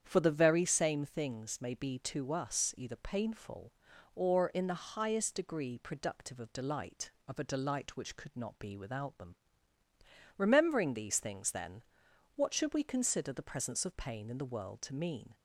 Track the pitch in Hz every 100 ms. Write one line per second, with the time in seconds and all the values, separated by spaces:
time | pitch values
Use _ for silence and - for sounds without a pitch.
0 | - 190 160 151 160 165 175 - 160 147
1 | 143 - 143 113 110 - 127 123 139 127
2 | - 147 131 165 127 - - - 123 117
3 | - 196 226 220 - - - _ _ -
4 | - - 185 180 180 185 185 175 - -
5 | 220 220 - - 180 160 131 120 - 151
6 | 165 - - 127 113 - 131 147 87 -
7 | - _ - 131 139 135 139 143 - -
8 | 107 - - - 110 - 104 101 98 131
9 | 143 - 87 85 _ _ _ _ _ _
10 | - - - - 202 277 339 277 160 113
11 | 107 - 110 98 95 95 87 98 - _
12 | _ _ _ - 285 - 311 302 294 254
13 | 240 - 143 131 - 135 - - 185 -
14 | 139 113 107 127 135 117 95 104 - 139
15 | 175 135 - -